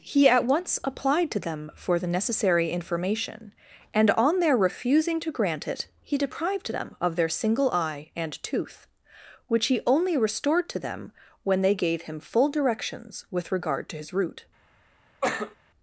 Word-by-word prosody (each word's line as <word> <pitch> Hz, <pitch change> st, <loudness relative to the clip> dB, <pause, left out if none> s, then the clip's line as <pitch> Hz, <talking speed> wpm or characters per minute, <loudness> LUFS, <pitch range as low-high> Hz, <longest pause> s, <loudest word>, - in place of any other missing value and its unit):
He 280 Hz, -1 st, +6 dB
at 250 Hz, -1 st, +5 dB
once 300 Hz, +8 st, +2 dB
applied 275 Hz, +5 st, +1 dB
to 210 Hz, -, -2 dB
them 155 Hz, -4 st, -6 dB
for 175 Hz, -2 st, 0 dB
the 180 Hz, -, -4 dB
necessary 180 Hz, -2 st, +2 dB
information, 200 Hz, +5 st, -3 dB, 0.4 s
and 215 Hz, 0 st, +5 dB
on 280 Hz, -, +4 dB
their 310 Hz, -7 st, +4 dB
refusing 285 Hz, -, +2 dB
to 320 Hz, 0 st, -4 dB
grant -, -, -2 dB
it -, -, -4 dB
he 285 Hz, -, -2 dB
deprived 335 Hz, +8 st, -2 dB
them -, -, -6 dB
of 180 Hz, -1 st, -1 dB
their 165 Hz, -1 st, +2 dB
single 225 Hz, +10 st, +2 dB
eye 155 Hz, -6 st, -2 dB
and 165 Hz, -2 st, -5 dB
tooth, -, -, -5 dB, 0.6 s
which 230 Hz, -2 st, +2 dB
he 255 Hz, -3 st, +2 dB
only 325 Hz, +6 st, +3 dB
restored 285 Hz, +10 st, +1 dB
to -, -, -4 dB
them -, -, -8 dB, 0.3 s
when 190 Hz, -1 st, +2 dB
they 195 Hz, +2 st, +4 dB
gave 165 Hz, -3 st, -1 dB
him 155 Hz, -1 st, -9 dB
full 240 Hz, -, +3 dB
directions 245 Hz, -6 st, -3 dB
with 180 Hz, -2 st, -4 dB
regard 175 Hz, -7 st, -2 dB
to 155 Hz, -, -7 dB
his 155 Hz, +3 st, -11 dB
route. 190 Hz, -3 st, -2 dB
220 Hz, 165 wpm, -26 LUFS, 175-280 Hz, 0.6 s, He